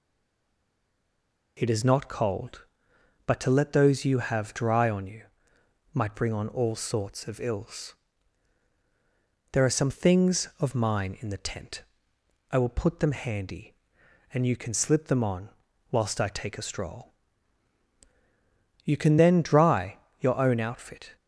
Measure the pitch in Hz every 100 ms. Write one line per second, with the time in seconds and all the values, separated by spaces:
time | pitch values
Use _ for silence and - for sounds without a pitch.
0 | _ _ _ _ _ _ _ _ _ _
1 | _ _ _ _ _ - 117 110 127 135
2 | - - 107 92 123 - - _ _ _
3 | _ _ - 123 131 135 147 147 143 135
4 | 139 127 - 113 104 - 113 113 117 101
5 | 95 110 - _ _ _ _ _ _ 135
6 | 107 - 117 107 110 - 117 110 - 113
7 | 98 - - 104 120 104 98 - - _
8 | _ _ _ _ _ _ _ _ _ _
9 | _ _ _ _ _ 139 127 - 135 -
10 | 180 185 185 180 - _ 139 120 113 107
11 | 95 92 110 98 - - - - _ _
12 | _ _ _ _ _ 135 123 - 170 -
13 | 160 127 - 104 92 85 - _ _ _
14 | _ _ _ 131 123 120 - 107 - 156
15 | - 131 107 90 98 _ _ _ _ 120
16 | 104 - 101 - 104 - - - 85 113
17 | - _ _ _ _ _ _ _ _ _
18 | _ _ _ _ _ _ _ _ - 147
19 | 151 151 170 180 147 147 165 110 92 -
20 | _ _ 127 127 131 117 113 123 - -
21 | - -